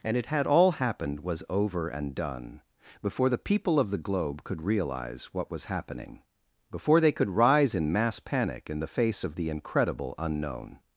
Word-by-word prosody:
And 110 +2 0
it 120 - -2
had 145 -2 0
all 175 +5 +7
happened, 110 - -3
was 85 +1 -4
over 95 -4 0
and 70 -3 -6
done, 65 -4 -7 0.4
before 130 +6 +1
the 125 - +1
people 185 - +1
of 110 -8 +1
the 100 - 0
globe 85 -9 -3
could 90 -5 -6
realize 65 - -2
what - - -6
was - - -7
happening, - - -8 0.5
before 155 +2 +5
they 160 -2 +6
could 105 - 0
rise 120 +6 +5
in 80 -4 0
mass 110 +4 +1
panic - - -3
in 75 0 -4
the 80 - -3
face 115 -4 -1
of 80 -5 -4
the 85 -2 -3
incredible 75 -1 -1
unknown. 75 -6 -5
95 Hz, 185 wpm, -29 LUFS, 75-120 Hz, 0.5 s, all